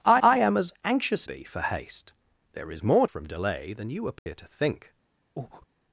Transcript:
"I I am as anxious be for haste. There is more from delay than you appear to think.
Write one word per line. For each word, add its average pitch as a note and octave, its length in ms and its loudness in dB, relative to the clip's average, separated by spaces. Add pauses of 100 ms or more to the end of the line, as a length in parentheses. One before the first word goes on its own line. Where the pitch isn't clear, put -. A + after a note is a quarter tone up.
"I A#3+ 180 8
I B3 180 6
am G#3 180 4
as F#3 160 0 (100)
anxious A#3+ 460 0
be C2+ 220 -8
for - 160 -8
haste. - 520 -6 (400)
There D2+ 180 -10
is E2 120 -10
more G3 240 4
from D2+ 240 -8
delay F2 460 -6
than A2 160 -10
you G3 180 -8
appear - 260 -12
to - 120 -20
think. - 460 -4 (1000)